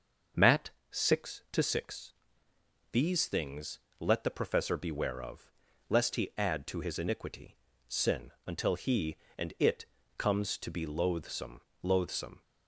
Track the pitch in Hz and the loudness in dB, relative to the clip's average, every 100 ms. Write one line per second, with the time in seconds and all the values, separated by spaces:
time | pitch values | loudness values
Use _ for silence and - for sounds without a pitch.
0 | _ _ _ - 104 147 - _ _ - | _ _ _ 6 6 6 0 _ _ -4
1 | - 160 - - _ - - - - - | 2 2 0 -16 _ -2 0 -2 -4 -14
2 | - _ _ _ _ _ _ _ _ 117 | -14 _ _ _ _ _ _ _ _ 0
3 | 165 180 - 92 71 71 76 - _ _ | 2 0 0 -2 -2 -6 -10 -12 _ _
4 | 87 117 - - 110 90 - 82 85 73 | 2 2 2 -4 0 0 2 -2 -2 -2
5 | 69 64 60 57 - _ _ _ _ 113 | -2 -2 -8 -10 -18 _ _ _ _ 2
6 | - - 95 - 101 78 - 87 82 - | 2 -2 -4 -2 0 0 -4 -4 -4 -2
7 | 87 110 85 - 50 _ _ _ _ - | -2 -2 -6 -10 -18 _ _ _ _ -2
8 | - 73 60 _ - 87 104 87 - 120 | 0 0 -6 _ -8 -2 0 0 0 0
9 | 78 - _ - 87 - 139 - - _ | 0 -6 _ -8 -8 2 2 2 -14 _
10 | _ - 107 101 101 - - 82 80 76 | _ -2 0 2 0 -4 -6 -4 -4 0
11 | 90 85 - - 60 58 _ _ 90 92 | 0 0 -4 -10 -10 -12 _ _ 2 2
12 | 87 - 60 - _ _ | 2 -4 -8 -14 _ _